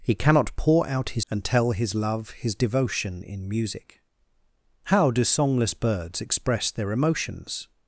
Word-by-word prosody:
He 115 - 0
cannot 150 +5 +4
pour 160 +1 +3
out 130 -1 -2
his 115 -5 -3
and 105 -3 -4
tell 120 +3 +2
his 110 -3 -2
love 110 0 -3
his 115 -3 -4
devotion 110 -6 -1
in 95 -1 -10
music. 110 0 -5 0.8
How 190 -8 +4
do 125 +1 +2
songless 130 -4 +2
birds 90 -7 -2
express - - 0
their 105 -1 -4
emotions? 150 +7 -2
115 Hz, 150 wpm, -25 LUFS, 105-130 Hz, 0.8 s, cannot